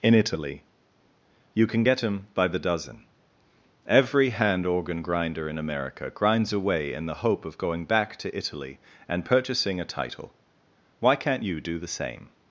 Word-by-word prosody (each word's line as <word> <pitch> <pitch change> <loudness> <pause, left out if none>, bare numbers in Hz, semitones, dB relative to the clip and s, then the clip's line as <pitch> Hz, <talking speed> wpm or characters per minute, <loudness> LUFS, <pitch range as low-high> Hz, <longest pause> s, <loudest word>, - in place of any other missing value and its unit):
"In 115 0 +8
Italy. 80 -11 +1 0.9
You 110 +1 +5
can 115 +1 +2
get 130 +1 +4
'em 100 -3 -3
by 95 -1 +3
the 90 0 -2
dozen. 85 -5 -3 0.8
Every 135 0 +5
hand 105 -5 +2
organ 90 -2 -1
grinder 80 -2 -2
in 75 +1 -6
America 75 -4 -5
grinds 110 +1 +2
away 95 -8 0
in 80 +2 -6
the 80 - -4
hope - - 0
of - - -10
going 85 0 -3
back 110 +2 +2
to - - -7
Italy 70 -2 -6 0.3
and 85 -1 -2
purchasing 125 -7 +2
a - - -4
title. - - -7 0.7
Why 130 +3 +6
can't 135 -3 -1
you 90 -7 -3
do 85 0 -5
the 85 - -9
same?" 85 - -6
90 Hz, 170 wpm, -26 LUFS, 80-115 Hz, 0.9 s, In